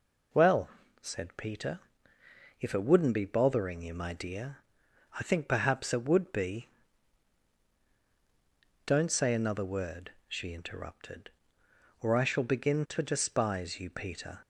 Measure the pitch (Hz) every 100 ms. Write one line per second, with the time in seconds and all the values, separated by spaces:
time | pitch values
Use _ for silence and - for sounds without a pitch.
0 | _ _ _ 151 175 147 90 - _ _
1 | - - 92 - 113 107 139 170 _ _
2 | _ _ - - - _ - 101 107 180
3 | 147 107 98 110 131 131 92 85 85 85
4 | 87 85 87 95 131 139 _ _ _ _
5 | _ - - 180 143 120 120 131 - 123
6 | 127 180 175 107 92 107 - _ _ _
7 | _ _ _ _ _ _ _ _ _ _
8 | _ _ _ _ _ _ _ _ - 143
9 | 165 - 131 117 110 104 95 98 87 85
10 | 90 - _ - 90 85 82 90 85 -
11 | - 87 - _ _ _ _ _ _ _
12 | 113 117 127 - 120 123 147 147 151 -
13 | 139 143 - - 110 92 87 - 92 -
14 | 95 82 92 -